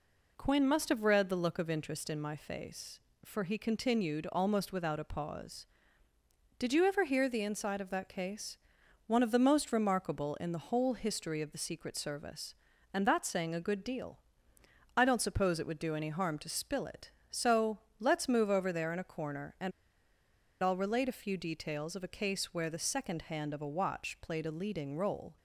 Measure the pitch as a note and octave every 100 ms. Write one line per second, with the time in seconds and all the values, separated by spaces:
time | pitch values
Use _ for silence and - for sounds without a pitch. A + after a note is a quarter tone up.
0 | _ _ _ - - C#4+ C4+ G#3+ - A#3+
1 | G#3+ G#3 F#3 F#3 E3+ F3 E3 D#3 - D3+
2 | - D3+ D3+ D3+ - - - - - -
3 | _ _ - A3 F3+ G#3+ - A3 C4 A#3
4 | E3+ D3+ E3 F3 F#3+ G#3 F#3+ F#3 E3 D3+
5 | D3+ - D#3 - - - - _ _ _
6 | _ _ _ _ _ _ A#3+ D4 F#4+ G4
7 | D#4+ C4 C4+ A#3+ G#3 G#3 G#3 G3 F#3+ F#3+
8 | F#3+ - F#3 G#3 - - _ _ _ _
9 | - A3+ A#3+ B3 C4 D4 - A3+ G#3 F#3+
10 | - D3 D3 - F3 E3+ - A#3+ B3+ G#3+
11 | G#3+ - E3+ D#3 D3+ - - E3 C#3+ -
12 | D3+ C#3+ - - - - _ _ _ G3
13 | G3 E4+ - F#3 E3 E3+ E3+ G3+ G#3+ B3+
14 | E2 - _ _ _ _ _ _ _ -
15 | B3+ A#3+ G#3 - F#3+ D#3+ - D#3+ D#3+ D3+
16 | D#3 D#3 F#3 D3+ E3 - - C#4 D#3+ -
17 | - _ _ - A#3+ A3+ A3 G#3+ _ _
18 | A#3 E4+ - A#3+ G#3 G3 F#3 E3 D#3+ F3
19 | F3+ - D3+ C#3+ D3 - F#3 - _ _
20 | _ _ _ _ _ _ F#3 F#3 G3 A#3
21 | C4 - G#3 F#3+ E3 D#3+ - D3 D#3 F#3
22 | F3+ - G3+ F#3+ - F3 E3 D#3+ - C4+
23 | - E3 - D#3 D3+ D3 D3 D#3 F3+ -
24 | - - - D#3+ D#3+ D#3 G#3 F3 C#3 D3
25 | G3 - F3+ -